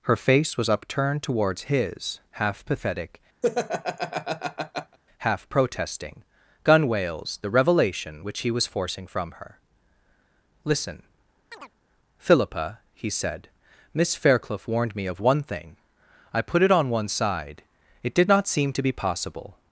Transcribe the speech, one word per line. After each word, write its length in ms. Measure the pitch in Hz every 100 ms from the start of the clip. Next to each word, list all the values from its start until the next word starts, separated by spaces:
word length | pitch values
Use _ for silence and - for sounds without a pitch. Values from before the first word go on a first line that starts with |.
Her 140 | -
face 420 | 113 - 135 156 -
was 120 | 113
upturned 520 | 104 - - 139 147
towards 420 | 147 117 98 92
his, 580 | - 139 95 - - - _
half 320 | - 107 101
pathetic, 560 | - 143 104 90 82 - _ _ 233 233 - 170 - 170 165 - - 156 - - 156 143 - _ _ _
half 300 | 117 101 -
protesting 720 | 143 127 - 85 - 73 - _ _ _ _
gunwales 800 | - 156 139 107 90 78 - -
the 100 | 101
revelation 760 | 117 135 175 107 - 85 76
which 160 | 98 -
he 100 | 120
was 160 | 117 -
forcing 400 | 104 90 - 92
from 260 | 95 85
her. 280 | - - - _ _ _ _ _ _ _ _ _ _
"Listen, 400 | 147 147 - 82 _ _ _ _ _ 466 262 _ _ _ _ _
Philippa," 640 | - 160 101 90 80 113 _
he 160 | _ 110
said, 380 | - 87 80 - _ _ - _
"Miss 240 | 147 170 -
Fairclough 460 | 151 123 - 104 -
warned 300 | 113 117 104
me 100 | 95
of 140 | 90
one 200 | 110 147
thing. 360 | 143 87 80 - _ _ _ _ _
I 80 | 113
put 220 | - 170
it 80 | 185
on 180 | 185 135
one 180 | 113 104
side. 560 | - 107 87 73 76 _ _ _ _
It 100 | 123
did 160 | - 180
not 220 | 196 196
seem 240 | - 139
to 100 | 135
be 100 | 131
possible. 680 | - 95 87 95 - - - _